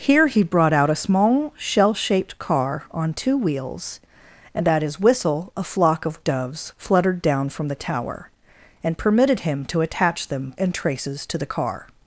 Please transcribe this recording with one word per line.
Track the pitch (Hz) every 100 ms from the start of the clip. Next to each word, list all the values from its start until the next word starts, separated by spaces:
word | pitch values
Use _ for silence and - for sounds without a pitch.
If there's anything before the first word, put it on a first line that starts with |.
Here | - 285
he | 311 220
brought | 170 175 160
out | 151 143
a |
small | 156 - 190 214 262 302
shell | - - - 202
shaped | 214 - 190 - -
car | - 151 131 147 -
on | - 160
two | 151 254 269
wheels, | 190 139 131 175 - - _ _ - - -
and | - 170
at | 156
his | 151 143
whistle | 208 254 165 151 185
a | -
flock | 185 - 160 160 160
of | 156
doves | - 131 127 156 - _
fluttered | - 185 180 180
down | 165 139 139
from | - 147
the |
tower, | 139 - 139 123 - - _ _ _ - _
and | 165 165
permitted | 214 214 269 247
him | 170 143 135
to | 165
attach | 160 - 180 170 -
them | 135 135
and | - 185
traces | - 165 131 143 139 -
to | 160
the | 147
car. | - 123 95 - _